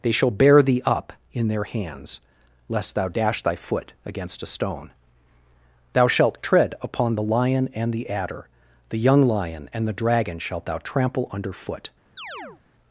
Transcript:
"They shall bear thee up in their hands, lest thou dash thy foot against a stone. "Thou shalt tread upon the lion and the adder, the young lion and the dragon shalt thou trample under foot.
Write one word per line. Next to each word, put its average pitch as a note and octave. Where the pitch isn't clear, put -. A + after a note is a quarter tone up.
"They A#2+
shall B2
bear C#3
thee B2+
up -
in A#2
their G#2+
hands, -
lest A2
thou F#2+
dash A2
thy F2
foot -
against F#2+
a -
stone. D#2
"Thou B2+
shalt B2
tread C#3+
upon A#2
the G#2+
lion B2+
and A2+
the A2+
adder, F#2
the A2+
young C3
lion E2+
and A2+
the G2+
dragon A2+
shalt -
thou E2
trample B2+
under G2
foot. -